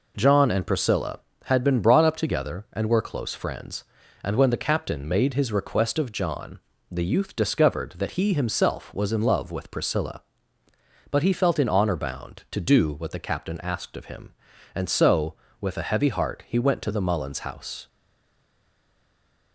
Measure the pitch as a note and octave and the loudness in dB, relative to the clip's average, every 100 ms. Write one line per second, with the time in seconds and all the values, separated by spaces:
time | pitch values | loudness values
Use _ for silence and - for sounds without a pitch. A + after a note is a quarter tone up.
0 | _ - B2 C#3+ C3+ F#2+ F2+ F#2+ - F2+ | _ 2 4 6 4 2 0 0 2 2
1 | G#1+ - _ _ - C3 B2+ B2+ G2+ C3+ | 0 -8 _ _ -2 2 2 4 6 6
2 | D#3+ - C3 D2 C#2 E2+ - - A2 A2+ | 6 0 -2 -2 -2 -8 -6 -2 2 2
3 | - - A#1 - D#2+ C2 - - _ _ | 0 -8 -8 -6 -6 -6 -8 -12 _ _
4 | - _ - G#2+ C3+ A#2 - D#3 - D2 | -20 _ -2 4 4 2 0 -2 -2 -4
5 | D2 F#2 C3+ C3 B2 G#2 - G#2+ A2+ - | 0 2 2 0 0 -2 0 0 0 -2
6 | C3 G#2 F2 C#2+ - - _ _ _ F2 | -4 -2 -4 -4 -8 -14 _ _ _ -2
7 | F2 D3+ G3 - G#2 - D3+ - C2+ E2+ | 0 0 -2 -2 -2 2 2 2 -8 -6
8 | F#2+ - G#3 D3 A#2+ - F3 A#2+ - - | -4 0 0 0 -2 0 0 0 -8 -4
9 | G#2 G#2+ A2+ E2+ D2+ D#2+ - D#2+ - G#2+ | -2 0 2 0 -2 -8 -6 -8 -4 -2
10 | D2 - _ _ _ _ _ _ _ _ | -4 -8 _ _ _ _ _ _ _ _
11 | - C#3+ E3+ F#3 F3+ D#3 A#2+ F#2 G#2+ E2 | -4 0 2 2 2 2 2 2 2 0
12 | C#2 C2 - - - - E2 C#3 D#2+ D2 | -4 -6 -12 -18 -8 -6 4 4 4 -2
13 | D#2+ F2 - D2+ - E2 F2+ F2 - C#2 | -6 -8 -6 -6 -4 -6 -6 -6 -8 -14
14 | - - G1+ _ _ - - - F#2 - | -12 -14 -14 _ _ -20 -10 -6 -4 4
15 | D3+ F2 D#2 - _ _ G2 F#2 - G#2+ | 4 4 0 -6 _ _ -6 -4 -2 0
16 | C#3 F#2+ C#2 G#1 - A#2+ C3 B2 - G2+ | 0 0 -2 -4 -4 0 0 0 -2 -2
17 | F#2 E2+ C#2 C#2+ C#2 - - - - _ | 0 0 -2 -8 -10 -10 -14 -14 -16 _
18 | _ _ _ _ _ _ _ _ _ _ | _ _ _ _ _ _ _ _ _ _
19 | _ _ _ _ _ | _ _ _ _ _